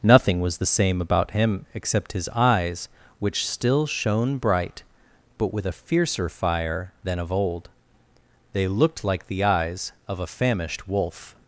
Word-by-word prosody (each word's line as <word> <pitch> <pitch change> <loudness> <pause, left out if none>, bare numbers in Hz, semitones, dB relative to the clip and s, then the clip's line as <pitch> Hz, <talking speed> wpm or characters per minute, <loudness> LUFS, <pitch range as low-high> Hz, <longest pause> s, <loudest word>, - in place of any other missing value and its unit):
Nothing 105 -5 +8
was 90 -1 -2
the 95 - -2
same 95 -2 +3
about 85 0 +1
him 105 -2 +1
except - - -1
his 90 - -3
eyes, 100 -8 +3 0.3
which 100 -5 0
still 135 +5 +2
shone 120 0 0
bright, 100 -8 0 0.5
but 95 - -1
with 105 -2 -4
a 95 - -2
fiercer 165 - 0
fire 85 +1 -2
than 90 -2 -3
of 85 +1 -5
old. 90 -3 -2 0.8
They 95 -1 0
looked 155 +12 +2
like 95 -4 -2
the 95 +1 -3
eyes 90 -2 +1 0.2
of 95 -2 -5
a 90 - -4
famished 100 -9 -2
wolf. 100 +1 -4
95 Hz, 155 wpm, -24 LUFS, 90-110 Hz, 0.8 s, Nothing